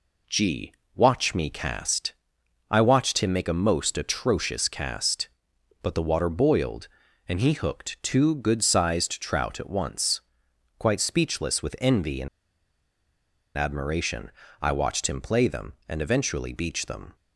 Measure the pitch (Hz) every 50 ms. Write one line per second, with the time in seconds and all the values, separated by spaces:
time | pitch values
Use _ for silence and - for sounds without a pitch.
0 | _ _ _ _ _ _ - - 107 92 71 58 50 - _ _ _ _ _ 92
1 | 110 131 123 - - - - 92 78 71 - - - 71 58 50 - - - -
2 | - - _ _ _ _ _ _ _ _ _ _ _ _ 107 110 113 113 135 131
3 | - - - - - 95 92 92 92 - 80 85 95 110 92 71 - - - 76
4 | 73 - - - - 127 107 82 - - 58 - - - - - 71 65 58 50
5 | - - - - - _ _ _ _ _ _ _ _ _ _ _ - 90 - 85
6 | 82 78 80 82 87 85 80 90 135 156 143 92 67 60 55 57 - - _ _
7 | _ _ _ _ _ - 92 90 117 143 160 - - 78 - _ - - - _
8 | - - - 131 143 160 156 139 107 107 113 113 - - - 98 85 82 85 87
9 | - - - - - - - 76 62 53 - - - - 90 98 85 58 - -
10 | - - - - _ _ _ _ _ _ _ _ _ _ _ _ - 113 104 98
11 | - - _ 170 165 - - - 78 67 - - - 76 - - 123 131 131 104
12 | 78 73 69 65 65 69 _ _ _ _ _ _ _ _ _ _ _ _ _ _
13 | _ _ _ _ _ _ _ _ _ _ _ 71 73 73 71 71 69 73 78 85
14 | - - - 58 - - _ - - - - _ 71 73 71 71 71 62 - -
15 | - - 73 67 - - 107 120 127 104 - 57 50 - - _ _ - 80 78
16 | 76 76 117 139 135 - - 69 64 64 62 - 85 82 - - - - 57 52
17 | 50 - - _ _ _ _